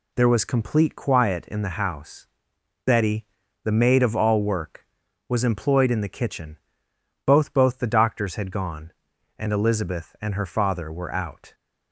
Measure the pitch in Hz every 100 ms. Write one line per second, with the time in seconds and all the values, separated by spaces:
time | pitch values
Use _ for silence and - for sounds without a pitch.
0 | _ - 123 120 - 120 - 156 160 -
1 | - 127 113 90 - 107 101 85 98 76
2 | 76 - _ _ _ _ _ _ - 120
3 | 110 107 _ _ _ _ 110 107 120 131
4 | 123 107 110 110 104 92 78 - _ _
5 | _ _ _ 123 120 104 - 135 131 117
6 | 101 - 120 - 78 76 _ _ _ _
7 | _ _ - 143 151 139 127 - 117 110
8 | 110 - 101 101 95 98 90 78 80 _
9 | _ _ _ - 107 104 113 110 92 87
10 | - _ 107 98 95 - 101 87 78 82
11 | 87 87 85 - - _ _ _ _